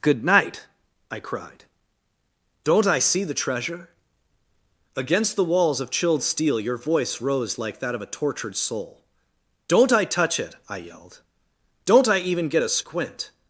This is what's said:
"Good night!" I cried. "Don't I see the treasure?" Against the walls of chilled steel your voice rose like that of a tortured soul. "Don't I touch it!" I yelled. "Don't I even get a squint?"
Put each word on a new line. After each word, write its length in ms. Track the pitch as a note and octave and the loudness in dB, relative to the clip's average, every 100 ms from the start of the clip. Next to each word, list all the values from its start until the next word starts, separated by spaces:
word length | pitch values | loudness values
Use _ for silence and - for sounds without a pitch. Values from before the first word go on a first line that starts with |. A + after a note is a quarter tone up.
"Good 220 | D3+ C3 | 4 2
night!" 420 | C#3+ G3 - - - _ _ _ _ | 4 4 4 -12 -20 _ _ _ _
I 80 | A2 | -14
cried. 460 | - G#2+ E2 C#2 _ _ _ _ _ _ _ _ _ _ | -8 -8 -10 -20 _ _ _ _ _ _ _ _ _ _
"Don't 240 | C#3+ F#3 G3 | 2 4 4
I 120 | D3 | 2
see 240 | - F3+ | 0 0
the 100 | F#3 | -4
treasure?" 560 | C3+ - B2 B2 F3 F3+ _ _ _ _ _ _ _ _ _ _ | -4 -4 -4 -6 -10 -16 _ _ _ _ _ _ _ _ _ _
Against 400 | - B2+ F#3+ G#3+ | -10 0 0 0
the 80 | - | 0
walls 360 | E3+ F3+ E3 C3+ | 0 2 2 0
of 120 | B2+ | -4
chilled 320 | - F3 D#3 | -2 0 0
steel 360 | - - D#3 A#2 | 0 0 0 0
your 180 | G#2+ B2 | -2 -4
voice 440 | D3+ D#3+ B2 - | 0 0 0 -4
rose 360 | B2+ C#3 A2+ - | -2 -2 -2 -4
like 220 | A2 - | -6 -6
that 160 | B2+ | -6
of 60 | A#2+ | -6
a 60 | G#2 | -8
tortured 480 | - D3 - A2 | -4 -4 -4 -8
soul. 460 | F#2+ - A2+ E2 - _ _ _ _ _ _ - | -6 -6 -6 -8 -16 _ _ _ _ _ _ 0
"Don't 260 | F3 B3+ | 4 6
I 120 | A#3 | 4
touch 340 | F#3 - E3 - | 2 0 -2 -2
it!" 160 | F2 - - | -6 -12 -12
I 80 | G2 | -12
yelled. 460 | E2+ E2 - - _ _ _ _ _ _ | -12 -18 -20 -20 _ _ _ _ _ _
"Don't 220 | - A#3 B3+ | 6 6 6
I 100 | F#3+ | 2
even 300 | F3+ F3 D#3+ | 2 0 2
get 140 | D#3 | 0
a 80 | A2+ | 0
squint?" 640 | - - E3 C#3+ - - _ | -4 -4 -6 -6 -8 -14 _